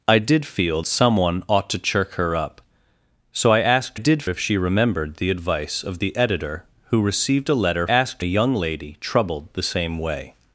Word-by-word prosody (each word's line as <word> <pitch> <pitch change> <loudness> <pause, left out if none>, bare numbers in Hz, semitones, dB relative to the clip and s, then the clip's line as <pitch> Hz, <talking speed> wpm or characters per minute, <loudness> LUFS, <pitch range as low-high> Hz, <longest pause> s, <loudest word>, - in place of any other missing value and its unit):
I 110 0 +8
did 145 +7 +2
feel 85 - -1
someone 90 -7 +2
ought 100 -2 +1
to - - -1
chirk 95 +1 0
her 85 -2 -1
up, 80 -2 -5 0.7
so 115 - +4
I 110 - +5
asked 125 -1 +2
did 150 +7 +1
if 90 -1 -3
she 105 -2 0
remembered 90 -5 0
the 90 +3 -2
advice 85 -4 -3
of 95 -3 -8
the 95 +1 -3
editor 115 -8 -1 0.2
who 115 - +3
received 135 - +1
a 150 - +4
letter 85 -8 0
asked 125 0 +1
a 90 0 -3
young 120 +6 +3
lady 80 - -4
troubled - - -1
the - - -5
same 85 -2 -2
way. 80 -1 -6
95 Hz, 190 wpm, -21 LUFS, 85-115 Hz, 0.7 s, I